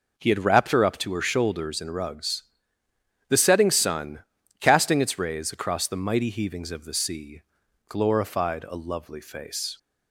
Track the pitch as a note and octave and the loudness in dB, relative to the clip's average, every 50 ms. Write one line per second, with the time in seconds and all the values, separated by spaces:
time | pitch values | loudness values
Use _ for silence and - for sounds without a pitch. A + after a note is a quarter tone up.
0 | _ _ _ _ - A#2 G#2+ G2 F#2 G2 G2 A#2+ - - - B2+ G#2+ F#2+ - - | _ _ _ _ 2 2 2 2 4 6 6 6 6 4 4 4 4 4 2 -2
1 | - G2+ F#2 F2 F2 - - C3 A#2+ A2 F#2 E2+ D#2+ D#2 D#2 - E2+ D#2+ E2 F2+ | -6 -4 -4 -4 -2 0 0 0 0 0 0 -4 -6 -6 -6 -8 -8 -6 -6 -6
2 | F#2 D#2+ D2+ D2+ - - - - _ _ _ _ _ _ _ _ _ _ _ _ | -6 -6 -8 -8 -8 -8 -8 -8 _ _ _ _ _ _ _ _ _ _ _ _
3 | _ _ _ _ _ _ C3+ C3+ - - F3+ G3 G#3+ F#3+ - - - G2+ E2 D#2 | _ _ _ _ _ _ 0 4 6 6 6 6 6 4 4 2 0 0 -2 -2
4 | D2+ D2 D2 D2 - _ _ _ _ _ _ _ - C3 C#3 D#3+ - - E3 C#3+ | -6 -8 -12 -16 -18 _ _ _ _ _ _ _ 6 6 6 6 6 2 2 2
5 | C3 - - - F2+ E2 D#2+ D#2 D#2+ - - - - G2+ F2 E2+ - - F#2+ F#2 | 2 0 -2 -4 -4 -4 -4 -6 -6 -8 -8 -6 -4 -4 -2 -2 -4 -4 -4 -4
6 | F#2+ G#2 A2 A#2+ A#2+ A#2 G2 A2+ G#2 F#2+ F2+ F2 E2+ E2 F2 D#2 D#2 D#2+ C#2+ - | -2 0 0 0 0 -2 -4 -4 -6 -4 -6 -8 -8 -8 -10 -10 -10 -8 -6 -6
7 | - - E2+ D#2 D2+ D2 D2 C#2+ _ _ _ _ _ _ _ _ _ _ - G2+ | -6 -6 -6 -10 -12 -16 -18 -20 _ _ _ _ _ _ _ _ _ _ -2 0
8 | G#2+ G#2+ A2 A2 G2+ - - F#2+ F2 E2+ E2 D#2+ - - F2 E2+ D#2+ E2+ F2 E2+ | 2 4 4 2 0 0 -2 -2 -2 0 -2 -6 -8 -10 -12 -10 -6 -6 -6 -6
9 | E2 - D#2 D2+ - - - D2 C#2+ - - - - - - _ _ _ _ _ | -8 -10 -16 -14 -14 -14 -14 -14 -14 -10 -10 -8 -8 -8 -10 _ _ _ _ _
10 | _ _ | _ _